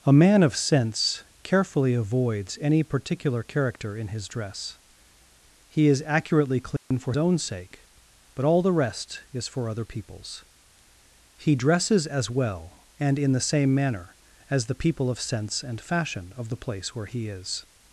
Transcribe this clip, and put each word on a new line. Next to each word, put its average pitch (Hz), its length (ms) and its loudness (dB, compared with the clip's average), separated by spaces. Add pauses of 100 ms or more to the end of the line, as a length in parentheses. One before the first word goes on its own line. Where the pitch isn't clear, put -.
A 139 100 8
man 190 280 8
of 147 160 4
sense - 640 0 (200)
carefully 156 500 2
avoids 113 640 -2
any 156 220 2
particular 135 640 -2
character 120 520 -4
in 110 120 -8
his 98 200 -8
dress; - 520 -10 (920)
he 151 180 2
is 139 200 4
accurately 147 520 2
clean - 380 -4
for 120 200 -4
own 170 220 2
sake; 92 420 -10 (540)
but 127 100 -4
all 165 160 4
the 185 140 2
rest - 460 -2 (120)
is 127 160 -6
for 123 180 -6
other 110 200 -6
people's. - 580 -14 (920)
He 151 160 2
dresses 160 520 2
as 139 220 -4
well, 104 560 -4 (160)
and 139 180 2
in 139 140 2
the 127 80 2
same 139 340 2
manner, 123 400 -2 (360)
as 135 160 0
the 127 80 -4
people 156 340 0
of 120 100 -4
sense - 440 -6
and 117 180 -8
fashion 123 560 -6
of 117 140 -8
the 117 60 -4
place - 380 -8
where 107 120 -8
he 117 200 -6
is. 95 380 -10 (280)